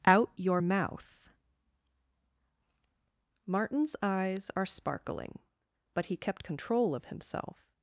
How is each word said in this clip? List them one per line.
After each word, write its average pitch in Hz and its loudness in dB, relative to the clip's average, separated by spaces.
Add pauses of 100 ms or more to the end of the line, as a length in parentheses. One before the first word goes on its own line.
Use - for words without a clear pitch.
"Out 202 8
your 180 2
mouth." - -2 (2250)
Martin's 226 0
eyes 190 0
are 190 0
sparkling, - -8 (560)
but 175 -2
he 175 -4
kept - -6
control 214 0
of 123 -6
himself. - -10 (160)